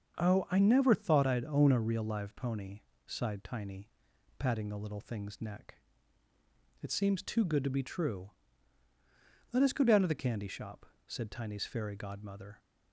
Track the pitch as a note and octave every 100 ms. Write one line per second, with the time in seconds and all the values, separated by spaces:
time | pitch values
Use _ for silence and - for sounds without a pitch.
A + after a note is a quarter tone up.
0 | _ - F3 F#3 - F#3+ G3 B3+ C4 -
1 | - D3+ C3 B2 A#2+ D3 D3 B2 A2 A2+
2 | A2 G#2+ G2+ - B2 A2 F#2+ G2+ _ _
3 | - - A#2 G#2 - A#2 G2+ F#2+ G2+ _
4 | _ _ _ _ C3 A2 G#2 G#2 G#2 G#2
5 | - A2 G2+ - A2 G#2 - _ _ _
6 | _ _ _ _ _ _ _ _ C3+ -
7 | G3 G3 - - F#3 D3 C3+ C3+ B2+ -
8 | D#3 F#2+ F#2+ _ _ _ _ _ _ _
9 | _ _ _ _ _ B3 C4+ - A#3 G#3
10 | F3+ D3+ C3 A2 G2+ - G2+ - - _
11 | _ - A2 A#2 A2 G#2 - A#2 G#2+ G2+
12 | G2+ G2+ G#2 G2 G2+ G#2 _ _ _